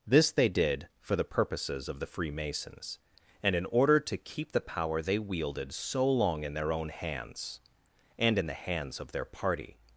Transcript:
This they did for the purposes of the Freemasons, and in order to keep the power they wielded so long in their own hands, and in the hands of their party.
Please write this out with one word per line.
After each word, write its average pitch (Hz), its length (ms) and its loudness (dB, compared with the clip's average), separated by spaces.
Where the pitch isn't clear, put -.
This 139 260 6
they 127 180 4
did 78 380 2
for - 160 0
the 87 80 0
purposes 73 640 -2
of 71 120 -6
the 73 80 -4
Freemasons, - 920 -6
and 98 120 4
in 90 120 0
order 139 320 6
to - 180 -4
keep - 360 -10
the - 100 2
power 80 400 -2
they 95 180 0
wielded 73 540 -4
so 131 360 0
long 95 340 2
in 73 100 -4
their 78 180 0
own 80 180 -2
hands, - 720 -8
and 113 220 4
in 87 80 0
the 71 80 -4
hands 78 460 -6
of 76 120 -10
their 65 140 -4
party. 85 520 -4